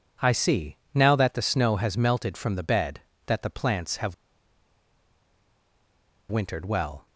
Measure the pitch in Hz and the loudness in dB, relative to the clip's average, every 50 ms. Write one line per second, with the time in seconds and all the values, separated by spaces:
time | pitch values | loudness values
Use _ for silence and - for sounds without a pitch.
0 | _ _ _ - - 127 120 - - 135 127 92 78 73 - _ _ _ - 139 | _ _ _ 0 0 0 2 2 2 0 0 0 -2 -8 -14 _ _ _ 2 4
1 | 135 139 143 135 131 127 - - - - - 135 123 113 107 90 117 107 90 110 | 6 6 6 6 4 2 2 -2 -4 -2 0 2 2 2 2 2 0 0 0 2
2 | 120 120 120 117 - 101 87 - - 117 101 92 87 - 120 104 82 73 73 - | 2 2 0 0 -2 -6 -6 -4 -4 -2 -2 -2 0 0 0 0 0 -2 -8 -12
3 | _ _ _ _ _ - 117 - - 107 _ - - 131 107 92 85 - - - | _ _ _ _ _ -4 -4 -2 -2 -8 _ -2 -2 -2 -2 -2 -4 -6 -6 -4
4 | - 98 85 _ _ _ _ _ _ _ _ _ _ _ _ _ _ _ _ _ | -6 -6 -6 _ _ _ _ _ _ _ _ _ _ _ _ _ _ _ _ _
5 | _ _ _ _ _ _ _ _ _ _ _ _ _ _ _ _ _ _ _ _ | _ _ _ _ _ _ _ _ _ _ _ _ _ _ _ _ _ _ _ _
6 | _ _ _ _ _ - 104 113 98 - - 82 85 95 107 92 82 73 71 69 | _ _ _ _ _ -4 -2 -2 -2 -2 -6 -8 -4 -2 -2 -2 -2 -4 -6 -14
7 | _ _ _ | _ _ _